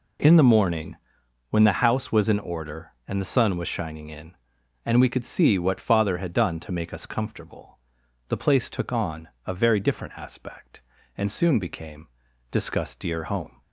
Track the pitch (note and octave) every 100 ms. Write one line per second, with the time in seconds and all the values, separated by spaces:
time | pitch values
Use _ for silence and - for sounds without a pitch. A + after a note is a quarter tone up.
0 | _ _ D3+ E3+ C3 A2 F#2+ E2 E2 E2+
1 | _ _ _ _ _ A2 G#2+ - A#2+ B2+
2 | - A2 G#2 G#2 D#2+ E2 D2+ D#2 - _
3 | - G2 F#2+ - A2 F2+ E2+ - D#2+ D#2
4 | D2+ D2+ D#2+ _ _ _ _ _ B2 A#2
5 | B2+ B2+ - - A#2 F#2+ F2+ F#2+ - A2
6 | G#2 F2 F#2 G2+ G2+ E2 - F2+ E2+ F2
7 | - - G#2+ - E2 - - _ _ _
8 | _ _ _ A2 - C#3 - - A2 A#2+
9 | A#2 D#2 D#2+ _ - F#2 A#2 G#2+ A2 -
10 | - - - - - - _ - _ _
11 | _ - G#2 - E3+ B2 F2 - D#2+ D2+
12 | D2+ _ _ _ _ A2 - - D#2+ -
13 | F2+ E2 D#2+ G2+ D#2 _ _